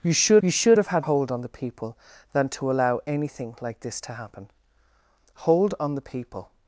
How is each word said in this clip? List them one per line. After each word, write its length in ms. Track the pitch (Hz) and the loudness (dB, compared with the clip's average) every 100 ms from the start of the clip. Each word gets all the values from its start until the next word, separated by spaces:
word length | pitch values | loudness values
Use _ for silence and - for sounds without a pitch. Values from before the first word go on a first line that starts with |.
You 100 | 170 | 0
should 300 | 160 - 214 | 0 6 6
you 100 | 185 | 6
should 280 | - 233 220 | 2 6 6
have 100 | 196 | 4
had 180 | 175 | -2
hold 300 | 147 143 131 | 0 0 0
on 100 | 123 | -4
the 80 | 123 | -8
people 480 | - 127 - 113 - - - _ | -8 -10 -8 -12 -12 -20 -20 _
than 160 | 143 135 | -2 -2
to 220 | - 135 | -2 -2
allow 280 | 131 123 123 | 2 2 0
anything 500 | - 147 147 - 117 113 | -2 -4 -4 -8 -12 -10
like 200 | 120 110 | -12 -10
this 200 | 120 - | -10 -10
to 120 | - | -12
happen." 360 | 117 107 - 98 _ _ _ _ _ _ _ _ | -14 -14 -16 -20 _ _ _ _ _ _ _ _
"Hold 400 | - - 170 202 190 | -4 2 4 2 -2
on 160 | 147 | -4
the 60 | 139 | -4
people!" 500 | - 127 120 101 - _ | -8 -12 -10 -14 -16 _